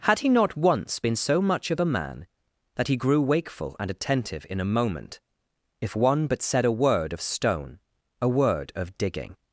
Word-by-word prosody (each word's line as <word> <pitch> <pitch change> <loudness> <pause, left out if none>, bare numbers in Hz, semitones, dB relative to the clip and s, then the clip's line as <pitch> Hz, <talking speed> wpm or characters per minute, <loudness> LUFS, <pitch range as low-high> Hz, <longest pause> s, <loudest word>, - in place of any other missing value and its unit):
Had 210 0 +4
he 275 - +1
not 225 -9 +4
once 175 +1 +2
been 115 -1 -1
so 145 +9 +2
much 185 -2 0
of 165 - 0
a - - +3
man 75 - -3 0.5
that - - 0
he 135 - +2
grew 135 +4 +3
wakeful 150 +4 -1
and 95 - -4
attentive 100 - -3
in 95 0 -4
a - - -2
moment 105 -5 -2 0.6
if - - -5
one 135 +7 +3
but - - -2
said 125 -2 +1
a 120 - +4
word 115 - +2
of - - -8
stone, 65 -3 -2 0.4
a 125 - +2
word 135 +2 +1
of 95 0 -7
digging? 95 -4 -5
125 Hz, 195 wpm, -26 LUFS, 100-150 Hz, 0.6 s, Had